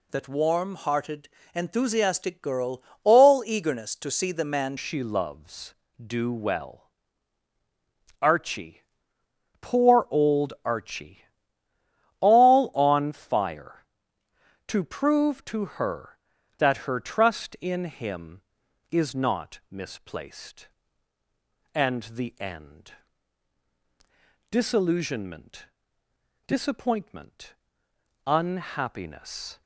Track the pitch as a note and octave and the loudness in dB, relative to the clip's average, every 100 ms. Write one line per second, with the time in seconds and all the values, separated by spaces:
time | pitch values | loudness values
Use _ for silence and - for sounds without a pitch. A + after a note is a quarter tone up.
0 | _ C#3 - C#3+ D#3 E3+ F#3+ F#3+ - D3 | _ -8 -6 -2 0 -2 -4 -6 -2 -2
1 | - D3 - _ _ F3 F3 A3+ B3+ A3 | -4 -12 -14 _ _ -8 -4 -2 -2 0
2 | G3 F3 F#3 F3 D3 C3 B2 B2+ _ _ | 0 -2 -8 -8 -6 -4 -4 -8 _ _
3 | G#3 A#3+ C#4 C#4 A#3 A3 D#3+ B2 A2 - | 6 10 10 8 0 -2 0 -4 -8 -8
4 | C#3+ - F#3 E3 D3 C#3+ C3+ C3+ - D3 | -6 -4 -4 -4 -2 -2 -2 -6 -6 -6
5 | A#2+ G#2 E2 D2 D2+ - - _ _ - | -2 -2 -2 -8 -20 -18 -18 _ _ -20
6 | A2+ A#2 A#2+ A#2 G#2 F2 C2 B1 _ _ | -8 -4 -4 -2 -2 -2 -6 -18 _ _
7 | _ _ _ _ _ _ _ _ _ _ | _ _ _ _ _ _ _ _ _ _
8 | _ _ D3 E3 - - E2 - _ _ | _ _ 2 2 -2 -12 -12 -20 _ _
9 | _ _ _ _ _ _ - B3 B3 A#3+ | _ _ _ _ _ _ -2 4 6 6
10 | - D3+ D3 D3 C#3+ - A#2+ A2+ - - | 4 2 4 2 -2 -6 -4 -4 -6 -16
11 | D2+ F#2+ _ _ _ _ _ _ _ _ | -16 -20 _ _ _ _ _ _ _ _
12 | _ _ G3 A#3 B3+ C4 B3+ C3+ C#3+ C#3+ | _ _ 6 8 8 6 4 2 4 4
13 | D3 - - A2+ F#2 D2+ C2+ - _ _ | 0 -8 -2 -2 -2 -6 -16 -20 _ _
14 | _ _ _ _ _ _ - G#3 E3 - | _ _ _ _ _ _ -4 -4 -4 -2
15 | C#4+ D4+ D4 C4+ - A3 F#3+ - A2 D#2 | 0 2 0 -2 -8 -8 -8 -4 -4 -4
16 | - _ _ _ _ _ D3 C3+ - B2 | -12 _ _ _ _ _ 0 0 -6 -6
17 | - - A3+ - - - F3+ F3+ F3 - | -6 2 2 2 -14 -12 -8 -6 -8 -8
18 | A2 F2 E2 F2+ _ _ _ _ _ E3+ | -8 -8 -12 -20 _ _ _ _ _ -2
19 | D3+ C3 C3 F#2 - - _ G2 F#2 - | -2 -2 -2 -2 -8 -20 _ -12 -12 -14
20 | - F#2 C#2 - - - - _ _ _ | -12 -12 -12 -18 -20 -20 -20 _ _ _
21 | _ _ _ _ _ _ _ D#3 C3+ B2 | _ _ _ _ _ _ _ -2 -2 -2
22 | G#2+ A2+ B2 _ G2 E2 D2 D2+ - - | -8 -8 -8 _ -12 -12 -18 -20 -20 -20
23 | _ _ _ _ _ _ _ _ _ _ | _ _ _ _ _ _ _ _ _ _
24 | _ _ _ _ _ A3 - A3+ F3+ F3 | _ _ _ _ _ -2 0 0 2 0
25 | D#3 B2 F#2+ E2 - - - _ _ _ | -2 -6 -8 -12 -18 -20 -20 _ _ _
26 | _ _ _ _ - C4 - B3 B3 A3 | _ _ _ _ -6 -4 -4 -4 -4 -4
27 | - E2 D2 _ - _ _ _ _ _ | -6 -18 -18 _ -20 _ _ _ _ _
28 | _ _ C3+ D#3 F3 F3+ D#3+ - C3 A2+ | _ _ -2 0 0 -6 -8 -8 -8 -8
29 | E2+ D2 - - - - | -12 -14 -16 -16 -16 -18